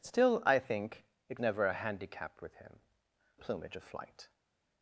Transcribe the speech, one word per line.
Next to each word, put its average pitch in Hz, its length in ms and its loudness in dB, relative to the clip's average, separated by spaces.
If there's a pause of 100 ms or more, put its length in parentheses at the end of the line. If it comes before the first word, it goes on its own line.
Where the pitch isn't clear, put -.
Still 240 440 4
I 135 100 6
think 107 480 -2 (240)
it 127 120 -6
never 107 280 2
a 92 60 2
handicap 98 680 -6
with - 140 -12
him, - 240 -20 (560)
plumage 82 420 -8
of 92 80 -12
flight. - 460 -14 (520)